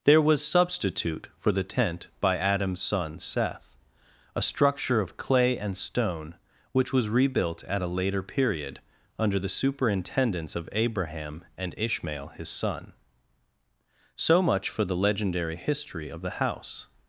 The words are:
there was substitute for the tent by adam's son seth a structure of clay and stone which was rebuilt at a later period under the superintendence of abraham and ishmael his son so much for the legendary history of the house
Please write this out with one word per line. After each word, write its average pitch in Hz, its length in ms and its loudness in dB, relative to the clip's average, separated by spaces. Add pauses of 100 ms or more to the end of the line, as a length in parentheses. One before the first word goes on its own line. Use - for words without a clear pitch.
there 156 180 8
was 151 240 4
substitute 101 800 0 (100)
for - 140 2
the 95 120 2
tent 92 440 -2 (120)
by 92 180 2
adam's 95 440 0
son 82 380 -2
seth - 520 -2 (640)
a 98 60 0
structure 139 600 2
of 92 180 -4
clay 127 400 2
and 98 180 -2
stone 85 600 -2 (360)
which 131 200 2
was 123 160 2
rebuilt 117 560 2
at 95 180 -2
a 90 60 0
later 95 340 0
period 90 580 -2 (380)
under 101 220 2
the 95 80 -4
superintendence 107 1040 0
of 85 180 -4
abraham 80 720 -2 (140)
and 92 180 -6
ishmael 76 520 -4
his - 200 -10
son - 440 -4 (1200)
so 175 260 4
much 107 280 2
for - 140 -2
the 90 120 0
legendary 92 600 0
history 85 540 -4
of 82 120 -10
the 90 160 -6
house - 480 -4 (220)